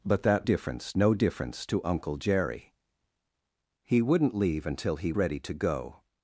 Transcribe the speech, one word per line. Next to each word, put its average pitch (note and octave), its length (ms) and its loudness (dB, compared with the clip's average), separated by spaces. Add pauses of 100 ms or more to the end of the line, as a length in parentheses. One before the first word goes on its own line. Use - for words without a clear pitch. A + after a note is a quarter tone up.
But G2+ 200 0
that G#2 240 4
difference - 540 -2
no G#2 180 6
difference E2 520 -2
to G2 180 -2
Uncle D#2+ 320 -2
Jerry. D#2 580 -2 (1080)
He A#2+ 200 2
wouldn't C3+ 340 2
leave E2 300 0
until D2+ 300 -2
he E2+ 200 -4
ready E2 240 0
to - 140 -10
go. D2 440 -4 (260)